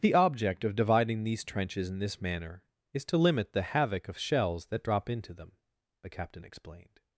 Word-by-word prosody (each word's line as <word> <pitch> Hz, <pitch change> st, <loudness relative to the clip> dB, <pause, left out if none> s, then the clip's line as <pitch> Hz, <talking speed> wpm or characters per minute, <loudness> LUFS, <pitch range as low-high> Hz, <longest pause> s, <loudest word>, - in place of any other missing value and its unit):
"The 215 Hz, -4 st, +5 dB
object 125 Hz, -, +4 dB
of 110 Hz, -3 st, -1 dB
dividing 115 Hz, 0 st, +3 dB
these 110 Hz, -1 st, -2 dB
trenches 95 Hz, -1 st, -4 dB
in 95 Hz, +1 st, -7 dB
this 100 Hz, -1 st, -4 dB
manner 90 Hz, -1 st, -6 dB, 0.3 s
is 140 Hz, +1 st, -5 dB
to 165 Hz, +4 st, +2 dB
limit 165 Hz, -11 st, +4 dB
the 100 Hz, -, 0 dB
havoc 115 Hz, -4 st, 0 dB
of -, -, -10 dB
shells 85 Hz, 0 st, 0 dB
that 110 Hz, -, -5 dB
drop 105 Hz, 0 st, 0 dB
into 115 Hz, -7 st, -6 dB
them," 85 Hz, -2 st, -19 dB, 0.5 s
the -, -, -12 dB
captain -, -, -11 dB
explained. 85 Hz, +2 st, -19 dB
105 Hz, 190 wpm, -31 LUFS, 90-115 Hz, 0.5 s, The